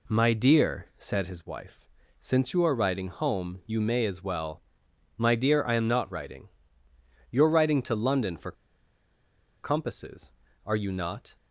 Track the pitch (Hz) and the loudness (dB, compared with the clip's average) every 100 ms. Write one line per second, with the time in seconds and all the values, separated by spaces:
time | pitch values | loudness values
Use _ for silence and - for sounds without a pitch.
0 | - 110 117 113 127 156 95 69 - _ | 0 2 2 4 4 6 4 -2 -12 _
1 | - 101 90 87 - 65 - - _ - | -4 -2 -2 -8 -10 -10 -10 -20 _ -20
2 | _ _ - 131 131 180 170 123 98 92 | _ _ 0 0 2 2 2 2 0 0
3 | 95 - 139 101 90 90 - 110 107 120 | -6 -4 -2 -2 -4 -8 -4 -2 0 2
4 | 110 87 98 87 80 76 _ _ _ _ | 0 -2 -4 -4 -6 -10 _ _ _ _
5 | _ - 117 120 131 151 120 117 113 123 | _ -2 0 2 2 2 2 0 2 0
6 | 101 90 73 - - _ _ _ _ - | -2 -8 -8 -14 -18 _ _ _ _ -20
7 | _ _ - 120 156 160 156 147 - 110 | _ _ -4 2 4 4 4 2 0 0
8 | 120 139 104 82 92 - _ _ _ _ | 2 2 0 -4 -10 -12 _ _ _ _
9 | _ _ _ _ _ _ - 151 156 - | _ _ _ _ _ _ -2 -2 -2 -8
10 | - - - _ _ _ - 107 101 92 | -12 -14 -20 _ _ _ -2 0 0 -2
11 | 87 107 - - _ | -2 -4 -12 -20 _